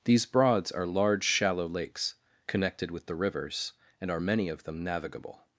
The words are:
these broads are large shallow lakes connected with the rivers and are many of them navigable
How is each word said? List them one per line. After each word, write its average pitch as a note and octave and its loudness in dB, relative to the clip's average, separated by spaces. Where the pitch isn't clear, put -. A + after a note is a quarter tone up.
these A#2 6
broads B2 4
are F2+ -4
large G2 2
shallow F#2 2
lakes - -6
connected F#2+ -2
with E2+ -8
the F2 -6
rivers D#2 -4
and F#2 -6
are E2+ -2
many G2 0
of D#2 -8
them D#2+ -8
navigable D#2+ -8